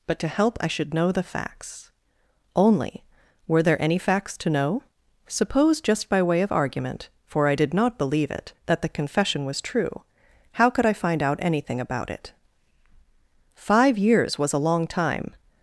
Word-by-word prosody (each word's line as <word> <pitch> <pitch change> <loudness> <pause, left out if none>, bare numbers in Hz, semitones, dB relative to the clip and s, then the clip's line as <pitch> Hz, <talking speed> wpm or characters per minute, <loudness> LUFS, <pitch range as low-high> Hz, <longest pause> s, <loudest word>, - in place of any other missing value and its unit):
But 165 - -2
to 165 - -2
help 210 +8 0
I 165 - 0
should 155 -1 -4
know 170 +3 +2
the 190 -1 -1
facts. - - -10 0.7
Only, 210 +3 +3 0.4
were 160 0 +3
there 160 -4 +3
any 160 +3 +2
facts 195 +2 -1
to 175 - -3
know? 155 - 0 0.4
Suppose 310 +3 +2
just 215 -4 0
by 195 -2 +3
way 175 -1 +2
of 200 - -1
argument, 130 -3 -3 0.2
for 150 -1 +1
I 145 - +3
did 150 +2 +1
not 240 +5 +1
believe 150 +1 -1
it - - -9
that 165 -1 +1
the 165 - -3
confession 155 0 -1
was 140 +1 -4
true; 240 - -3 0.5
how 235 +1 +5
could 250 -1 0
I 220 - +5
find 170 -5 -2
out 140 +1 +1
anything 150 -7 -2
about 125 - -5
it? - - -11 1.2
Five 240 +4 +4
years 215 -4 +3
was 145 0 0
a - - +2
long 165 +3 +1
time. - - -3
170 Hz, 175 wpm, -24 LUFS, 150-210 Hz, 1.2 s, how